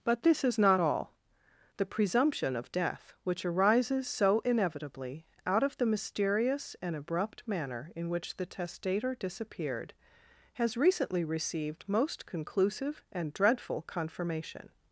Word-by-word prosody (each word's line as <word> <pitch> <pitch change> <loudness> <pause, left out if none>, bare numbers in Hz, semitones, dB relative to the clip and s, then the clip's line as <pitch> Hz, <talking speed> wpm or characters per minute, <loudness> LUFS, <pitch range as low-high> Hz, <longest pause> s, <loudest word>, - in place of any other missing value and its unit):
"But 235 0 +1
this 330 -4 +5
is 245 -3 +2
not 195 -3 +7
all. 165 -4 +1 0.7
The 195 - +1
presumption 215 - +2
of 120 - -6
death 180 -1 -3
which 180 0 -2
arises 220 +9 +4
so 205 -2 +4
inevitably 155 - -2 0.2
out 200 +7 +3
of 275 0 -1
the 245 - +2
mysterious 215 +5 0
and 175 -3 -3
abrupt 170 +8 -3
manner 150 - -4
in 170 0 -4
which 175 0 -3
the 185 - -4
testator 190 +7 -3
disappeared 195 +2 -5 0.6
has 235 -1 0
recently 265 - +3
received 160 +1 -3
most 225 +10 0
conclusive 200 - -1
and 165 -5 -4
dreadful 205 -4 +2
confirmation. 165 -1 -5
190 Hz, 135 wpm, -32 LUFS, 165-235 Hz, 0.7 s, not